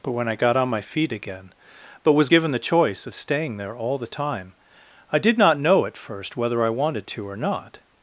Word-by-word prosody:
But 130 - -4
when 120 0 -3
I 110 - -1
got 120 +3 +2
on 130 -1 +2
my 110 -3 -2
feet 155 +9 -2
again, 95 -4 -10 0.5
but 155 - +6
was 150 -2 +4
given 165 +1 +5
the 120 - -1
choice 165 - +1
of - - -8
staying 145 -6 -2
there 100 +2 -8
all 125 +4 -3
the 120 - -8
time, 145 -12 -6 0.6
I 150 - +3
did 230 +5 +3
not 165 -9 +6
know 170 +7 +4
at - - -9
first 100 0 -8
whether 120 -1 0
I - - +2
wanted 140 +7 -2
to 105 -3 -6
or 100 - -10
not. - - -5
120 Hz, 230 wpm, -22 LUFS, 110-150 Hz, 0.6 s, but